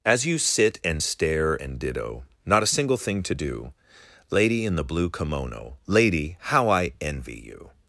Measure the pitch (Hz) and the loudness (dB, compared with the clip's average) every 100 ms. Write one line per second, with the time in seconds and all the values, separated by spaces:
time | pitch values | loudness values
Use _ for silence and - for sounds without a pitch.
0 | 107 120 147 165 - - 110 - 87 78 | 4 2 2 0 0 4 2 2 -4 -2
1 | - - 80 78 80 76 69 65 65 62 | -4 -2 0 2 0 -2 -6 -6 -6 -4
2 | 57 57 - _ - 107 151 - 143 123 | -8 -10 -16 _ 2 2 4 0 0 0
3 | - 101 92 71 73 58 62 - _ - | 0 -4 -2 -4 -4 -6 -12 -16 _ -20
4 | - - _ 95 110 117 110 85 67 80 | -20 -20 _ 2 4 2 0 0 0 0
5 | 90 - 76 73 64 55 55 65 - 107 | -2 -2 -4 -2 -4 -8 -14 -14 2 4
6 | 117 82 73 87 - 147 113 95 90 - | 4 2 -4 -8 0 2 4 2 2 -4
7 | 78 69 62 58 53 50 50 _ | -6 -6 -10 -14 -16 -18 -20 _